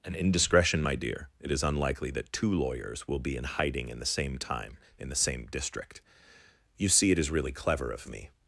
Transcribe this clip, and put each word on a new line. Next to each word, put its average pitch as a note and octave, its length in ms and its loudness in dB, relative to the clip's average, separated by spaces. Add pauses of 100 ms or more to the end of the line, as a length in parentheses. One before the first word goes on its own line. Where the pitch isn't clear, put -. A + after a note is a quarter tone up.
An F2 120 -6
indiscretion, F2 680 6
my C#2+ 140 2
dear. A#1+ 340 -6 (120)
It D2 100 -6
is C#2 100 2
unlikely C#2+ 500 0
that C2 200 -6
two G#2+ 220 0
lawyers B1+ 540 -2
will C#2 120 -2
be C2 160 -2
in B1 80 -4
hiding C2 460 -2
in A#1+ 100 -10
the - 60 -10
same C2+ 320 -2
time A#1 400 -8 (200)
in B1+ 120 -10
the C2+ 60 -8
same B1 320 -2
district. - 540 -8 (760)
You G2 100 2
see G2 240 6
it E2+ 80 6
is D2+ 120 0
really C#2+ 200 0
clever C#2 400 -2
of G#1+ 160 -10
me. G#1 220 -14 (180)